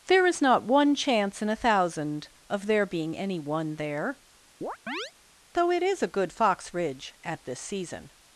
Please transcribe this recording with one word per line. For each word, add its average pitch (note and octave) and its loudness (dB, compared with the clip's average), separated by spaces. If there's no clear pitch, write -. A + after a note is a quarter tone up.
There F#4 6
is F4 2
not B3+ 4
one C#4+ 4
chance G#3 0
in G#3+ -2
a A3 0
thousand E3 0
of G3 -4
there G#3+ 2
being D#3+ -6
any F#3+ -4
one D3+ -4
there, D3+ -6
though F4 2
it F4 2
is F#4 0
a G#3 0
good F#3 -2
fox - 0
ridge D3+ -6
at E3 -8
this B2+ -8
season. F3 -8